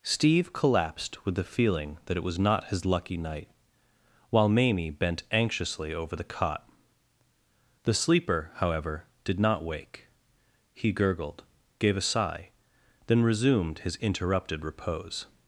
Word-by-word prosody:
Steve 165 +4 +4
collapsed 120 - 0
with - - -1
the - - -1
feeling 80 -11 0
that 90 - -3
it 85 - -2
was 90 0 -4
not 105 +2 +2
his 95 -3 -3
lucky 90 -1 -1
night, 80 -2 -8 0.8
while 110 -2 +5
Mamie 105 -7 +3
bent 85 +3 -2
anxiously 110 -8 0
over 80 -2 -6
the - - -7
cot. - - -4 1.2
The 115 - +2
sleeper, 105 - +2
however, 80 -2 -2 0.2
did 95 0 -2
not 110 -4 +3
wake. 80 -2 -9 0.7
He 110 - 0
gurgled, 95 -6 -1 0.4
gave 100 -2 +3
a - - -1
sigh, - - -1 0.6
then 115 0 +5
resumed 115 - +3
his 90 -2 -5
interrupted 95 -5 -1
repose. 80 - -6
95 Hz, 135 wpm, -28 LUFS, 80-110 Hz, 1.2 s, while